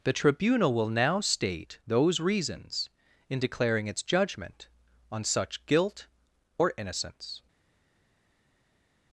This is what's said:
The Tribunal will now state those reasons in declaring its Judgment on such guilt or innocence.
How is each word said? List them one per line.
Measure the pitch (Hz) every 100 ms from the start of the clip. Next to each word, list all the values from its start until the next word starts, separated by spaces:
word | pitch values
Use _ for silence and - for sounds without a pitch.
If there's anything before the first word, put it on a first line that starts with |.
The | -
Tribunal | - 151 143 208 254 165
will | 117 110
now | 113 131 196
state | - - 104 82 - -
those | - 113 160 165
reasons | 170 208 127 90 90 - - _ _ _ _
in | 135
declaring | 127 - 120 110 107
its | 101
Judgment | - 180 196 - 90 _ - _ _ _ _
on | 110
such | 107 - 95 - -
guilt | 151 196 - - _ _ _ _ -
or | 170 -
innocence. | 98 - 87 - - - _ _ _ _ _ _ _ _ _ _ _ _ _ _ _ _ _